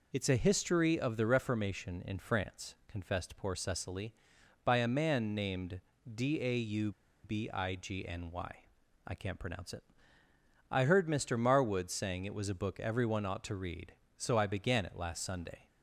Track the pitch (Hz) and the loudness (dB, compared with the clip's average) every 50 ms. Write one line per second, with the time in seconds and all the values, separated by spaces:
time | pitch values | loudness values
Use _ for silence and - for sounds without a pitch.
0 | _ _ - 135 - - 131 113 - 190 202 - - - 175 170 160 160 165 156 | _ _ -4 -2 2 4 4 6 6 4 4 4 2 2 2 4 4 4 2 2
1 | - 127 113 110 110 110 127 131 - - 127 110 104 98 92 - - 98 90 90 | 0 -2 0 2 4 4 4 4 4 2 0 0 0 -2 -2 -4 -6 -6 -8 -6
2 | - - 98 95 - - 117 107 90 - - - - - - _ _ - - 107 | -6 -6 -6 -8 -2 0 0 0 0 -2 -8 -14 -14 -14 -14 _ _ -10 -10 -10
3 | 90 - 101 90 - - - - - 98 90 - - 98 90 - - - 90 95 | -4 -2 -2 -2 -2 -6 -12 -6 -4 -4 -2 -2 -2 -4 -4 -4 -6 -6 -6 -6
4 | 104 117 - _ _ _ - - - - _ _ _ 131 123 123 120 117 123 143 | -6 -8 -12 _ _ _ -20 -20 -20 -20 _ _ _ 4 4 4 4 2 2 2
5 | 156 160 147 123 110 107 104 104 101 98 92 92 92 87 92 92 _ _ _ _ | 2 2 2 2 2 0 0 0 0 0 -2 -2 -4 -6 -8 -10 _ _ _ _
6 | _ 123 110 107 127 139 151 156 123 127 123 123 117 107 104 107 107 104 98 _ | _ -14 -4 -2 0 0 0 0 0 0 0 0 -2 0 0 0 0 0 -2 _
7 | _ _ _ _ - - 110 107 113 - - 95 92 92 95 92 - - 98 95 | _ _ _ _ -8 -4 -4 -4 -2 -4 -4 -2 -2 -2 -4 -6 -6 -8 -6 -6
8 | 101 87 87 85 87 85 85 87 - - - - - - _ _ _ _ _ _ | -6 -6 -8 -8 -8 -8 -6 -8 -8 -8 -12 -18 -20 -20 _ _ _ _ _ _
9 | _ - 101 - - 98 85 - - 92 85 90 90 - - - _ _ _ _ | _ -10 -10 -6 -4 -6 -6 -6 -8 -8 -8 -8 -10 -12 -12 -14 _ _ _ _
10 | - - - - _ _ _ _ _ _ _ _ _ _ - 131 131 135 185 196 | -20 -20 -20 -20 _ _ _ _ _ _ _ _ _ _ 0 2 6 6 6 6
11 | 180 160 156 135 - - 131 117 117 123 131 139 135 110 101 92 90 90 - - | 6 4 0 0 0 0 0 4 6 6 6 6 6 4 2 0 0 -2 -4 -4
12 | 107 98 90 90 92 101 - 104 101 101 101 90 104 95 - - - 113 110 123 | -2 -2 -2 -4 -4 -6 -6 -4 -4 -4 -2 -2 -2 -4 -4 -2 -4 -2 0 2
13 | 123 110 110 107 104 95 95 - - - 107 92 95 87 82 82 - - - _ | 2 2 2 0 0 -2 -4 -4 -6 -6 -6 -4 -4 -6 -6 -8 -12 -16 -18 _
14 | _ _ _ _ - - 127 110 104 95 104 98 - 123 127 113 90 - - - | _ _ _ _ -2 2 4 4 4 4 0 -2 0 2 2 2 0 -2 -6 -6
15 | 87 85 80 - - - 95 87 85 - - - - _ _ _ | -6 -6 -6 -6 -6 -6 -4 -6 -6 -8 -12 -14 -20 _ _ _